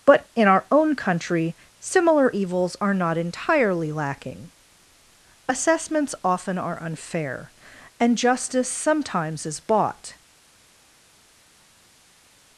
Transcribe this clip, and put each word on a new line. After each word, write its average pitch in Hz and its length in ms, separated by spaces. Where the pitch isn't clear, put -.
But 285 200
in 226 120
our 190 240
own 311 240
country 170 600
similar 320 520
evils 180 500
are 202 140
not 165 240
entirely 175 760
lacking. 143 560
Assessments 302 800
often 185 320
are 160 260
unfair, 160 720
and 240 160
justice 247 520
sometimes 185 760
is 156 160
bought. - 560